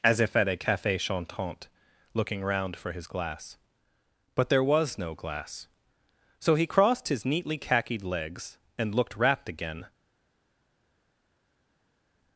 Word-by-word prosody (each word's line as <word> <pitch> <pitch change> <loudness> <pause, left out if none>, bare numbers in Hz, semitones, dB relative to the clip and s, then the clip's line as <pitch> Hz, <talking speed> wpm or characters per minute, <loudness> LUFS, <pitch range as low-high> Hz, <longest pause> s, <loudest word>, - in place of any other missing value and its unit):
as 115 0 +7
if 115 -2 +2
at 100 - +5
a 95 - 0
Cafe 100 0 +1
Chantant, 90 -2 -4 0.5
looking 100 -2 -2
round 95 -2 -1
for 90 - -7
his 90 -1 -10
glass. 85 -4 -7 0.8
But 130 0 +2
there 135 -1 +6
was 150 0 +3
no 85 -5 -5
glass. - - -8 0.7
So 160 - +5
he 165 +2 +3
crossed 205 +8 +4
his 130 -7 -1
neatly 155 +3 0
khakied 120 -5 +1
legs, 85 -2 -6 0.2
and 110 -2 -2
looked 120 -3 +1
rapt 130 +5 +3
again. 80 +1 -7
105 Hz, 130 wpm, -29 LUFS, 90-130 Hz, 0.8 s, as